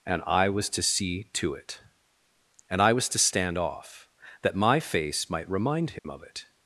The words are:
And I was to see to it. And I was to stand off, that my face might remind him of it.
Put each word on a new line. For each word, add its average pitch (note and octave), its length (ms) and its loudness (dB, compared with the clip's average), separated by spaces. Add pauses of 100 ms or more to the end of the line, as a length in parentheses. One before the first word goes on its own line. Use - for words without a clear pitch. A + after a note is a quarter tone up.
And F2+ 200 -2
I F#2 240 4
was G2 200 -2
to - 120 -4
see F#2 520 -2
to D2+ 200 -2
it. - 280 -14 (880)
And F#2 120 2
I A2 120 6
was B2+ 160 0
to - 100 -2
stand F2+ 380 0
off, - 500 -6 (340)
that - 140 0
my A2+ 240 4
face D#2 500 -2
might E2 200 -4
remind C#3 420 -2
him - 180 -12
of C#2+ 140 -12
it. - 220 -16 (200)